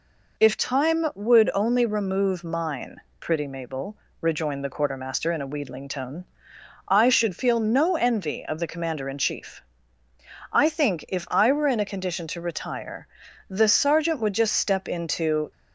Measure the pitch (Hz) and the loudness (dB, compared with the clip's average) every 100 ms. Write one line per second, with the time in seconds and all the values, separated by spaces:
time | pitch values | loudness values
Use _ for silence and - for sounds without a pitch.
0 | _ _ _ _ 220 - - 262 320 330 | _ _ _ _ 2 4 -2 0 2 0
1 | 320 - 208 240 208 196 220 247 233 208 | -2 -4 4 6 6 2 2 2 2 0
2 | 190 190 196 180 170 165 165 131 98 - | -2 0 0 -2 -4 -4 -2 -4 -8 -14
3 | _ _ - 160 143 135 127 131 175 - | _ _ -2 -2 -2 -6 -8 -6 -6 -10
4 | _ _ 165 156 151 139 139 - 147 135 | _ _ -2 0 -2 -2 -4 0 -2 0
5 | 131 135 165 165 139 147 139 135 139 143 | -6 -4 -2 -2 -4 -6 -6 -8 -8 -6
6 | 127 156 - _ - - - - - 196 | -6 -8 -12 _ -20 -20 -20 -20 0 4
7 | 247 240 220 175 247 233 220 247 339 370 | 4 4 0 0 0 2 2 4 2 2
8 | 247 226 160 113 - 156 165 170 165 156 | 2 2 -2 -6 -6 -4 -4 -4 -4 -2
9 | 135 139 - 151 - - _ _ _ _ | -4 -4 -4 -6 -12 -20 _ _ _ _
10 | _ _ - - - 220 302 - 262 170 | _ _ -20 -20 -2 2 2 4 0 0
11 | - 185 - 185 226 285 294 226 202 196 | -2 -6 0 4 4 4 2 0 -2 -2
12 | 180 170 165 170 170 - 175 127 - 98 | -4 -4 -6 -4 -4 -6 -6 -6 -8 -12
13 | - - - - - 190 220 - 285 302 | -14 -20 -20 -20 -12 0 2 4 4 2
14 | 302 311 214 196 220 - - 190 - 175 | 2 0 0 0 0 0 0 -2 0 -4
15 | 170 - 160 151 147 _ _ | -4 -2 0 0 -2 _ _